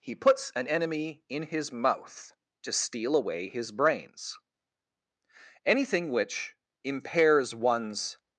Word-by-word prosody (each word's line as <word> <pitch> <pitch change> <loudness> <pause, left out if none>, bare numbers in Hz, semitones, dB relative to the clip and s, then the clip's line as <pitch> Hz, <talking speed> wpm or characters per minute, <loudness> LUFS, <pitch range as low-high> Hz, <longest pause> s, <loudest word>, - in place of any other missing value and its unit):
He - - -9
"puts 270 0 +4
an - - -3
enemy 155 -1 -2
in 145 +4 -5
his 155 -2 -4
mouth 120 - -2 0.3
to - - -8
steal - - 0
away 90 +3 0
his 115 +2 -7
brains." 160 - 0 1.3
Anything 190 - +2
which 120 - -2 0.3
impairs 140 -1 +3
one's 115 -3 -1
150 Hz, 115 wpm, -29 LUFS, 120-165 Hz, 1.3 s, puts